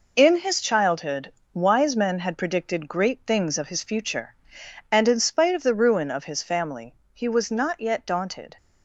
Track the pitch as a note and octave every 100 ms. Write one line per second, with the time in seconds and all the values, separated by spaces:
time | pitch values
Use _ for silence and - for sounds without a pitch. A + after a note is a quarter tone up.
0 | _ - D4 F4 F#4 F4+ - A3 G3 E3+
1 | D3+ C#3 C3+ _ _ F3 F#3 A3+ D4 A#3
2 | G3 F3+ F3+ E3+ F3+ F3+ - F3 D3+ F3
3 | G#3+ - - A3 E3+ D3+ D3 F3 - A3
4 | - C3 A2+ _ _ - - - _ A3
5 | A3 A#3 - - E4+ F4+ C4 G#3+ A#3 G3+
6 | C#3+ C3+ E3 D3 - F3 D#3+ B2+ A#2 _
7 | _ _ A#3+ A#3 A3 A3+ C#4+ - A3 A3+
8 | - F3+ F#3 - D#2+ - _ _